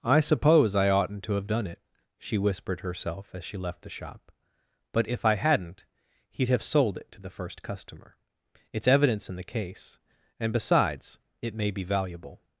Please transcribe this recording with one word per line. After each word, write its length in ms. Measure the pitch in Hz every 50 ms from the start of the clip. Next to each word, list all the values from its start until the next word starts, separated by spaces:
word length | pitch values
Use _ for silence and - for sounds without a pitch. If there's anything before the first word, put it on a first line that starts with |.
| -
"I 160 | 120 131 156
suppose 560 | 151 - 156 120 - 147 165 160 123 104 98
I 140 | 101 98 98
oughtn't 340 | 98 98 92 - 104 101 -
to 80 | - 101
have 140 | 101 98
done 200 | 101 107 113 110
it," 140 | 87 - _ _ _ _ _ _ _ _
she 200 | _ - - 113
whispered 420 | 101 98 104 95 - _ - 92 -
herself 540 | - 92 87 - - - 85 92 - _ -
as 80 | 101 -
she 120 | - -
left 260 | 95 92 87 87 _ -
the 60 | 92
shop, 420 | - - 90 - - 110 _ - _ _ _ _ _ _ _ _ _ _ _ _
"but 160 | - 113 110
if 160 | - 123 117 -
I 120 | 113 107
hadn't, 500 | 92 110 156 151 107 90 85 - - _ _ _ _ _ _ _ _ _ _
he'd 200 | _ - 127 113
have 140 | 127 120 -
sold 340 | - - 151 131 107 95
it 140 | - - _
to 100 | - -
the 80 | 95 92
first 320 | - - 90 85 - -
customer. 560 | - - 101 - - - - 80 - - _ _ _ _ _ _ _ _ _ _ _ _ -
It's 140 | 110 -
evidence 420 | 123 131 143 143 131 113 104 - -
in 60 | 92
the 80 | 90 92
case 560 | - - 117 101 90 101 - - - - _ _ _ _ _ _ _ _ _
and 120 | 117 113
besides 680 | 110 117 - - 175 151 107 80 73 69 - - - _ _ _ _ _
it 120 | - 117 95
may 180 | 110 107 104
be 120 | 95 98 92
valuable." 580 | 90 98 98 95 92 87 85 87 69 76 _ _ _ _ _